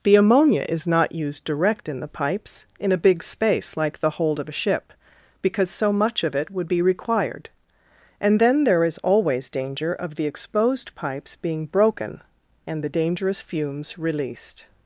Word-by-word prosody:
The 205 0 +8
ammonia 240 +9 +6
is 165 +1 -3
not 165 -1 +3
used 145 -3 -5
direct 195 +10 0
in 145 -4 -5
the 150 - -7
pipes 160 +8 -4
in 195 -1 0
a 185 - +4
big 180 -1 +4
space 220 -6 -1
like 155 -1 -2
the 155 - +1
hold 155 -1 -1
of 145 - -6
a - - -8
ship, - - -2 0.5
because 190 -1 +1
so 205 +2 0
much 215 +1 +1
of 155 -4 -1
it 145 +3 -1
would 185 -3 -4
be 175 0 +1
required, 185 +6 0 0.7
and 205 +1 +4
then 250 +6 +5
there 180 -10 +4
is 165 -2 0
always 185 - +2
danger 135 +5 -3
of 175 -4 -7
the 155 - -2
exposed 220 - -1
pipes 140 -2 -6
being 160 -3 -4
broken 210 +8 +1 0.4
and 155 -1 -5
the 150 - -2
dangerous 175 +5 -1
fumes 150 -2 -5
released. 160 -5 -5
170 Hz, 180 wpm, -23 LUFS, 150-205 Hz, 0.7 s, The